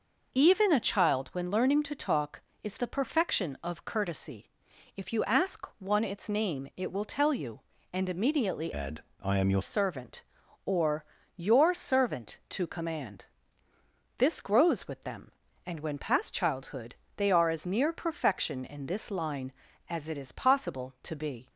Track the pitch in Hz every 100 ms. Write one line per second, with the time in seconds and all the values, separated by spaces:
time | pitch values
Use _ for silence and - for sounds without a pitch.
0 | _ _ _ 254 302 370 415 285 - -
1 | 170 135 - 180 175 208 262 294 294 285
2 | - 156 147 - _ _ 208 - 240 -
3 | 262 320 339 - 165 131 175 170 - 220
4 | 190 156 - 110 - _ _ - - -
5 | - 226 - 247 370 - - _ 190 208
6 | 220 202 - 208 214 139 135 - 185 185
7 | 208 - 302 254 131 110 _ _ _ 185
8 | 185 175 233 302 208 117 165 71 71 73
9 | _ _ 98 98 98 98 - - 196 151
10 | 123 - _ _ _ _ - 185 156 151
11 | - _ _ - 175 240 330 349 - 262
12 | 240 139 113 - _ - 175 - 165 160
13 | 117 - - _ _ _ _ _ _ _
14 | _ _ 285 - - 214 339 233 - 135
15 | - 107 - _ _ _ - 160 151 143
16 | - 277 - - 170 135 - 131 117 -
17 | _ - 202 180 165 165 180 202 294 330
18 | 339 - 226 - - 131 - 143 135 202
19 | - 190 160 139 127 _ - _ _ 170
20 | 151 143 135 - 254 269 - 135 127 _
21 | - 147 151 120 -